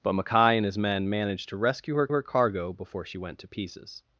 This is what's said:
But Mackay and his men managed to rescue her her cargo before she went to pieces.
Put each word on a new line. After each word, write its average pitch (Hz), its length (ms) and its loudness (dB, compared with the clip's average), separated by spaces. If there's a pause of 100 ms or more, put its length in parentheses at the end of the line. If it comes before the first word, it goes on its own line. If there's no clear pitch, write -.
But 95 100 2
Mackay 113 440 6
and 107 80 2
his 98 120 -2
men 101 320 0
managed 101 400 -2
to 98 80 -8
rescue 123 380 -2
her 143 160 2
her 143 120 0
cargo 98 500 2
before 90 340 -8
she - 120 -12
went 90 220 -8
to - 80 -18
pieces. - 540 -10 (180)